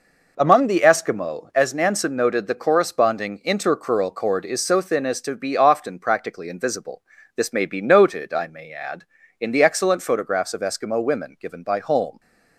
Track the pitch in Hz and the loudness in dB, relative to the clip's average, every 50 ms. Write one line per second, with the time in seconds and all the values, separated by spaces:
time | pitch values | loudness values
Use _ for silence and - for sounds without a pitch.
0 | _ _ _ _ _ _ _ - 147 156 185 247 277 214 196 170 - 160 160 - | _ _ _ _ _ _ _ 0 6 6 6 6 6 2 2 6 6 6 6 6
1 | - - 117 101 90 80 76 - - - _ 135 139 131 131 151 165 196 208 190 | 2 -4 -4 -2 -4 -6 -8 -10 -12 -2 _ 2 2 2 0 0 0 0 0 -2
2 | - 151 135 123 123 123 113 120 104 95 120 - - 156 156 170 170 - - - | -4 -4 -2 0 0 2 2 0 -2 -2 -8 -2 0 2 2 2 2 0 2 2
3 | 117 113 113 101 104 101 101 98 _ 175 196 202 - 185 151 - - - 120 104 | 2 2 2 -2 -6 -8 -8 -6 _ -4 -4 0 0 0 0 0 0 0 0 2
4 | 95 92 - - - 107 95 92 90 95 123 123 - - 180 190 185 - 165 147 | 0 0 -2 -2 -2 0 0 0 -2 -4 -6 -6 0 0 0 0 0 0 -2 -2
5 | 135 131 123 - - 143 135 113 135 135 139 107 135 147 151 - - - 92 90 | -2 -2 -6 -4 -6 -8 -8 -8 -6 -4 2 6 6 6 6 4 -2 -12 -12 -6
6 | - 117 110 104 - 110 - - 85 85 90 87 123 127 104 98 - - - _ | -2 -2 -2 -2 -2 -10 -10 -10 -12 -12 -8 -4 -4 -4 -4 -6 -10 -12 -16 _
7 | _ _ - - - _ _ - 113 - - 110 98 82 98 95 98 127 175 202 | _ _ -20 -20 -20 _ _ -4 -4 -2 -2 -2 -2 -2 -4 -6 -2 0 2 2
8 | 196 - - 82 71 - 80 80 85 82 80 80 80 78 76 73 71 69 69 - | 2 2 0 -10 -10 -6 -6 -6 -6 -6 -12 -18 -18 -16 -16 -14 -12 -12 -12 -14
9 | - _ _ _ _ _ _ _ 113 113 117 143 143 160 - - 190 185 185 180 | -16 _ _ _ _ _ _ _ -8 -2 2 4 4 4 4 0 0 0 0 -2
10 | - - 123 107 98 - 98 92 90 - - 92 101 95 - - - 107 110 117 | 0 -2 -2 -2 0 -2 -2 -2 -2 -4 -6 -4 -4 -6 -6 -6 -6 -4 -2 -2
11 | 117 131 147 107 80 - - _ - - 90 87 85 104 101 101 - - 151 127 | 0 0 -2 -4 -6 -12 -14 _ -14 -12 -12 -10 -6 -4 -4 -4 -2 -2 -2 -2
12 | 98 82 - - _ _ _ _ _ _ _ | -2 -4 -10 -20 _ _ _ _ _ _ _